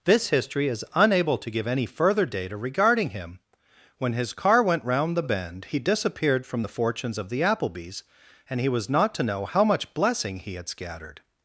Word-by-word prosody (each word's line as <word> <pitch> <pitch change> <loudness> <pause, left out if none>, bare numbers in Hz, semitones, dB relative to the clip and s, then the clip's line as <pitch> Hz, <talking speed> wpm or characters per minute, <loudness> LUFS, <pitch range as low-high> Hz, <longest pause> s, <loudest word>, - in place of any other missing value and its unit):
This 220 +4 +5
history 140 -5 +1
is 120 -5 -3
unable 180 -4 +5
to 115 - -9
give 110 0 -3
any 125 0 0
further 190 - +2
data 95 - -6
regarding 195 - +2
him; 90 -2 -11 0.6
when 125 -2 -2
his 120 -1 -3
car 225 +6 +5
went 170 - +1
round 145 +7 0
the 170 - +1
bend 95 - -5
he 145 - -3
disappeared 165 - 0
from 120 -2 -4
the 105 - -4
fortunes 115 0 -3
of 100 -3 -7
the 125 +6 -3
Applebys, 95 - -2 0.5
and 130 -2 -3
he 135 - 0
was 120 -3 -2
not 205 +11 +2
to - - -1
know 100 -4 -3
how 185 - +3
much 210 -1 0
blessing 195 - 0
he 95 0 -10
had 90 -1 -12
scattered. - - -10
130 Hz, 200 wpm, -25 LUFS, -, 0.6 s, This